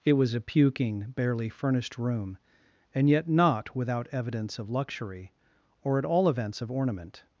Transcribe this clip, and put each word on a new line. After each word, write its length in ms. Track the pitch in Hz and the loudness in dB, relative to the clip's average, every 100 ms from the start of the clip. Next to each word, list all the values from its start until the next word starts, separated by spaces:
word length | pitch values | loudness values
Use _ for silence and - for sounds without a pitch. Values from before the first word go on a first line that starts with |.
It 100 | - | 4
was 200 | 143 127 | 4 4
a 80 | 120 | 0
puking 720 | - 156 139 131 120 104 104 | 0 4 4 4 -2 -2 -6
barely 340 | 131 123 117 113 | -2 -2 -2 -4
furnished 520 | - 139 127 110 - | -4 0 0 -2 -4
room, 400 | 120 120 95 92 _ _ _ _ _ | -2 -2 -6 -10 _ _ _ _ _
and 120 | 139 143 | 2 4
yet 220 | 147 165 | 4 4
not 460 | 160 175 113 - | 4 4 2 -4
without 320 | 127 120 120 120 | -4 -2 -2 -4
evidence 460 | 135 120 113 110 - | -6 -4 -4 -6 -8
of 120 | 101 | -4
luxury, 600 | 123 135 - 107 92 95 _ _ _ _ _ | -4 -4 -8 -10 -10 -16 _ _ _ _ _
or 160 | 139 135 | -2 0
at 60 | |
all 220 | 151 170 190 | 2 2 4
events 320 | 123 107 - | 2 -4 -6
of 120 | 113 | -4
ornament. 520 | 131 131 95 82 - _ _ | 0 0 -2 -10 -18 _ _